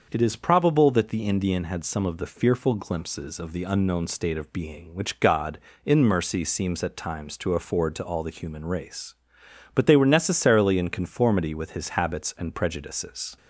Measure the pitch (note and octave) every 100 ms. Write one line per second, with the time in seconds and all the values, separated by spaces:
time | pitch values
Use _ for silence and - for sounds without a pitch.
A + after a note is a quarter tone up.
0 | _ A#2+ A#2 - - F3 E3+ D3+ D3 A#2+
1 | G#2+ A2+ G#2 G2 G2 F#2 E2+ F2+ - G#2+
2 | F#2 E2 - - A#2+ B2 C3+ G#2+ - E2
3 | - - D2 D2+ E2 F2 F2+ G2+ F#2+ F2
4 | E2+ - F2 D#2+ D2+ F#2 D#2+ D2+ E2 E2+
5 | G2 - G#2 D#2+ D2+ D#2 - _ - D3+
6 | A#2+ F2+ - F#2+ D#2+ - F#2 F2 F2 -
7 | E2+ D#2+ D2+ - F#2+ E2+ - F2+ D#2+ D#2+
8 | - E2+ D#2+ - E2 D#2 D#2+ F2+ - -
9 | - _ _ _ - - - - B2+ D3
10 | C3+ D#3 - E3+ C3 A2 G2 F#2+ F2 -
11 | F2+ - A#2+ G2 D#2+ D#2 D#2+ E2+ - -
12 | E2+ D#2 - - E2+ - F2 D2+ C#2+ -
13 | - - - -